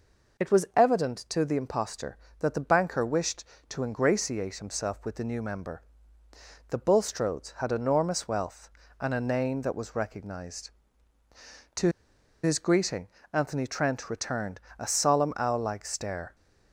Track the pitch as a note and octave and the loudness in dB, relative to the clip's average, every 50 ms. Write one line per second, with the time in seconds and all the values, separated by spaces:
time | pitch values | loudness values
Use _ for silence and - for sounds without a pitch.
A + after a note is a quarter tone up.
0 | _ _ _ _ _ _ _ _ F#3 - G3+ F#3+ F3+ - _ - A#3 B3+ B3+ F#3 | _ _ _ _ _ _ _ _ 2 4 4 4 4 4 _ 6 6 6 6 2
1 | D#3 B2+ A#2+ - - _ - E3 D#3 C#3+ D3 C#3 C3 - - B2 A2 - - - | 2 -2 -2 -6 -10 _ 0 0 2 2 2 -2 -2 -2 -2 -2 -2 -2 -4 -10
2 | - C#2 - - - - - - - D3+ - D3+ C#3 _ E3 F3 F#3 E3+ - C3+ | -10 -10 -10 -14 -20 -20 -8 -2 -2 -2 -2 -2 0 _ 4 4 4 2 0 -2
3 | A#2 A#2 C#3 E3 E3 - - - - - - - _ _ - C3+ B2+ A#2+ A2 B2+ | 0 2 0 0 0 -2 -6 -8 -14 -20 -20 -20 _ _ -6 -4 -4 -4 0 2
4 | C3 C#3+ G3 G#3 - - B2 G#2+ F#2+ F#2+ - - G#2 G2 - - A2 G2+ G2 - | 4 4 4 4 0 -4 -4 -4 -4 -6 -6 -10 -12 -8 -6 -4 -4 -4 -4 -4
5 | - A2+ A2 - A#2 A#2 A#2+ A#2 A2 G#2+ G2+ G2 F2+ F2+ E2 - - _ _ - | -8 -8 -6 -4 -4 -4 -4 -4 -4 -6 -6 -6 -8 -10 -10 -10 -14 _ _ -20
6 | - - - - - _ - - - - - - - - B2+ A#2+ - E3 F#3+ A3 | -20 -20 -20 -20 -20 _ -20 -20 -20 -20 -20 -20 -8 -8 -8 -2 4 6 6 6
7 | G#3 - - - A#2 G2+ E2+ C#2 - - - - B2+ A#2 A#2+ A2+ A#2+ C3 C#3 D3+ | 4 0 -4 -2 0 0 0 -2 -8 -14 -8 -6 -2 -2 0 0 2 4 4 4
8 | E3 F3 F3+ - - - A2+ G#2 F#2 - - - - - _ - - - - _ | 2 2 -2 -4 -4 -2 -2 -2 -2 -4 -8 -16 -20 -20 _ -20 -20 -20 -10 _
9 | C3+ C3+ B2+ B2 B2 B2 B2 B2+ C3 C3 C3 C3+ B2+ B2 - - A2+ - - A#2 | -4 -2 -2 0 0 0 0 0 0 0 -2 -2 -2 -4 -4 -4 -8 -6 -2 -4
10 | G#2+ - - G#2 F#2 G2+ F#2+ F2+ F2+ F2 - - - - _ _ _ _ _ _ | -4 -4 -6 -12 -10 -10 -10 -10 -10 -10 -12 -14 -16 -16 _ _ _ _ _ _
11 | _ _ _ _ _ _ _ - - - - - - _ _ - - F3 - _ | _ _ _ _ _ _ _ -20 -20 -20 -20 -20 -20 _ _ 0 0 0 0 _
12 | _ _ _ _ _ _ _ _ - E3 D3+ - - - E3+ F#3+ F3+ - - F#2+ | _ _ _ _ _ _ _ _ 0 0 0 2 4 4 4 4 4 0 -4 -6
13 | F2 - _ - - _ - D#3 D3 - - C#3 C3 - - - D#3 C#3 C3 A#2+ | -8 -10 _ -20 -16 _ 0 0 0 0 -2 -4 -4 -4 -2 0 2 2 2 -2
14 | - - A2+ - - - C3+ A#2 G#2+ G2 F#2 - - - - - A#2 - - - | -6 -8 -8 -8 -4 -4 -2 -2 -2 -4 -8 -10 -16 -20 -12 -10 -6 -4 -2 2
15 | - D3 C#3+ D3 D3 D3+ - - B2 A#2+ A#2+ A#2+ A#2 A2 G#2 G2+ - - - - | 4 4 4 4 4 0 0 0 0 0 0 0 0 -2 -4 -4 -8 -10 -8 -6
16 | - G2+ F#2+ F2 E2+ - - _ _ _ _ _ _ _ | -4 -4 -4 -6 -8 -10 -14 _ _ _ _ _ _ _